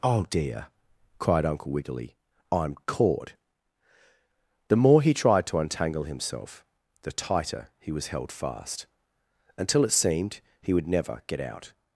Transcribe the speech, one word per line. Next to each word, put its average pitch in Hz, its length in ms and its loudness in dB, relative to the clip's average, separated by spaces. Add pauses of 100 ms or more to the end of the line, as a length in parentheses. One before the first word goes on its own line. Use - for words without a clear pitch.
"Oh, 117 260 2
dear!" 65 380 -4 (520)
cried 80 260 2
Uncle 76 260 -4
Wiggily. 64 440 -6 (360)
"I'm 78 240 0 (100)
caught!" - 480 0 (1300)
The 107 80 4
more 135 260 8
he 151 120 4
tried 101 340 4
to 85 120 0
untangle 78 440 -2
himself 65 640 -10 (380)
the - 80 -8
tighter - 580 -4 (100)
he - 120 -8
was 76 160 -6
held 65 240 -8
fast, - 560 -10 (720)
until 139 260 2
it 110 80 0
seemed 90 500 0 (200)
he 95 120 -2
would 82 140 2
never 82 400 -2
get 69 120 -6
out. 64 340 -10 (220)